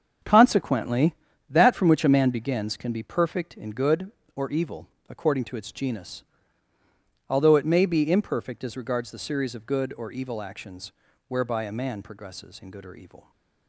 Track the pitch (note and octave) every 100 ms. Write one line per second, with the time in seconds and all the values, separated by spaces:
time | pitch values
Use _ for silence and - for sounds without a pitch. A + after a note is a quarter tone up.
0 | _ _ - G#3+ B3 F#3+ - B2 E2+ A#2+
1 | D#3+ - _ _ _ C#3+ G#3+ - F3+ D#3
2 | D3 C#3 C3 B2 A#2+ B2 G#2 - A#2+ A2+
3 | G#2+ - E3+ F3 E3+ A3 A2 A2+ C#3 D#3+
4 | F#3+ _ _ - C3+ D3 D#3 E2 F2 _
5 | _ - D#3+ C3+ A#2 A#2 - - C3+ G#2+
6 | F2+ - _ _ _ _ _ _ _ _
7 | _ _ _ C3+ D#3 D3+ D3+ F3 F#3 E3
8 | D3+ F#3+ - B2 A#2 A#2+ B2 C3 A2+ B2
9 | A#2 A2 - C#3+ C3 A2+ A2+ C#3 C3 B2+
10 | A2 A#2 C3 A2+ G2 G2 G2+ F2+ - _
11 | _ _ _ B2+ A#2+ A2+ A2 A2 C3 G#2+
12 | - G#2 G2 - F2+ - F#2+ G2 F#2+ E2
13 | F2+ - _ _ _ _